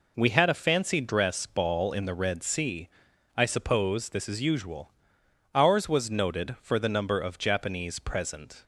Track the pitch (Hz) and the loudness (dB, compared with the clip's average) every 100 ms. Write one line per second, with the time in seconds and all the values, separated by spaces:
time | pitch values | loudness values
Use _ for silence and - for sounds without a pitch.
0 | _ - 120 147 175 151 - 170 190 170 | _ 2 4 6 4 4 2 2 2 -2
1 | 120 104 95 - - - 85 85 98 101 | 0 2 2 0 -4 0 0 2 0 -2
2 | 95 90 92 85 - - 147 85 87 _ | -4 -2 -2 -2 -4 -2 -4 -6 -12 _
3 | _ _ _ - 120 - - 117 98 107 | _ _ _ 0 0 0 0 2 2 -2
4 | - 101 - 104 147 151 92 76 - _ | -4 -8 -6 -4 -2 -2 -4 -12 -14 _
5 | _ _ _ _ _ 135 156 208 190 151 | _ _ _ _ _ 4 4 4 2 -2
6 | 113 107 92 82 87 123 - 117 113 107 | 0 0 0 -2 -6 -10 -2 0 0 -2
7 | 98 98 92 85 107 101 101 92 87 - | 0 -2 -2 -4 0 0 -2 -6 -6 -8
8 | - 95 85 76 73 - | -6 -4 -6 -10 -16 -20